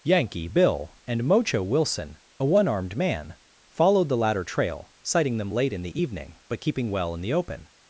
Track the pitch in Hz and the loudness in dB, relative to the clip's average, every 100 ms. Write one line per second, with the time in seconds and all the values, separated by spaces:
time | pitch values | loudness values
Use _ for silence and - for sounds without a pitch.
0 | 147 180 117 87 85 135 170 76 76 - | 4 2 2 -4 0 4 4 2 -6 -12
1 | - 117 123 208 226 110 92 139 147 - | -4 -2 2 2 2 -2 0 0 0 -4
2 | 76 73 _ _ 135 196 185 101 92 104 | -8 -14 _ _ 2 4 4 0 -2 -2
3 | 180 90 78 - _ _ _ - 175 202 | -2 -4 -8 -18 _ _ _ 2 4 4
4 | 160 120 110 104 90 - 101 76 - _ | 2 2 2 0 -2 -2 -2 -4 -14 _
5 | - 175 143 113 101 107 135 98 90 117 | -2 0 0 0 -2 -2 -2 -2 -6 -4
6 | 165 92 71 - _ 120 - 139 117 98 | -4 -4 -10 -18 _ -4 -2 -2 -2 0
7 | 87 85 95 160 175 - 73 _ | -2 -4 -2 -2 -2 -10 -14 _